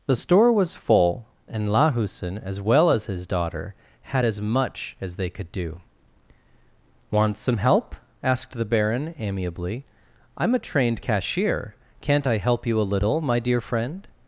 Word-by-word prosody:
The 135 - +4
store 195 - +6
was 195 -7 +2
full, 85 +6 +3 0.2
and 105 -2 -3
Lahusen 105 - +1
as 95 -1 -7
well 140 - +5
as 110 - +2
his 90 -3 -6
daughter 85 +1 -3 0.3
had 130 -2 0
as 110 -3 0
much 120 +5 -2
as 90 -1 -7
they 95 -3 -2
could 90 -2 -11
do." 85 -1 -6 1.3
Want 105 -1 +2
some 120 +2 0
help?" - - +2 0.3
asked 130 0 0
the 115 -2 -3
Baron 115 +9 0
amiably." 95 +3 -5 0.5
I'm 245 - +2
a - - +3
trained 120 - 0
cashier; - - -1 0.3
can't 145 -2 +2
I 115 -4 +2
help 120 +3 0
you 115 -2 +1
a - - +3
little, 105 +8 +1
my 125 -6 +1
dear 120 0 +1
friend 125 - -4
110 Hz, 160 wpm, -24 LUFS, 100-130 Hz, 1.3 s, store